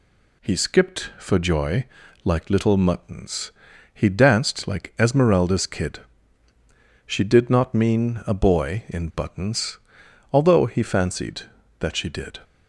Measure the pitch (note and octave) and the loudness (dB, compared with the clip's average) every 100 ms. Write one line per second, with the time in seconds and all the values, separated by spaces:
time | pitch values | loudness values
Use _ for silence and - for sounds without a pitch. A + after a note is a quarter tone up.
0 | _ _ _ _ - F2+ - - F#3 - | _ _ _ _ -4 -4 2 0 0 -6
1 | - - - F#2+ F2 D#2 C#2+ G2+ - - | -14 -16 -2 -2 0 -2 0 -4 -6 -16
2 | - _ G2 E2 - G2 A2 G2 F#2 - | -20 _ -2 -2 0 0 2 4 2 0
3 | - - - - - _ - - _ - | -8 -18 -12 -12 -12 _ -20 -20 _ -2
4 | G#2+ F#2+ C#3 G#2+ - - - G2 - - | -2 6 6 6 0 -6 -8 -8 -10 -2
5 | A#2 C3+ B2 F#2 F2+ F#2 - - D2 - | 0 4 4 4 2 0 -2 -6 -8 -8
6 | - _ _ _ _ _ _ _ _ _ | -20 _ _ _ _ _ _ _ _ _
7 | - - G2+ A#2+ B2 B2 B2 A2 A2+ A2+ | -10 -4 4 4 4 0 2 0 2 0
8 | A#2 A#2 - G2 G2+ F2 C#2 G#2 - E2+ | -2 -6 -6 0 2 2 0 -6 -8 -8
9 | D#2+ - D2+ - G2 A2+ - - _ - | -6 -8 -8 -8 -8 -6 -10 -14 _ -20
10 | - _ _ C#3 D#3+ E3 B2 - A2 G2 | -20 _ _ 2 4 4 2 -2 -2 -2
11 | F#2 - A1 - - _ _ _ E2 - | -2 -4 -10 -12 -18 _ _ _ -8 -6
12 | F2 - C#2+ - - _ | -8 -10 -14 -18 -20 _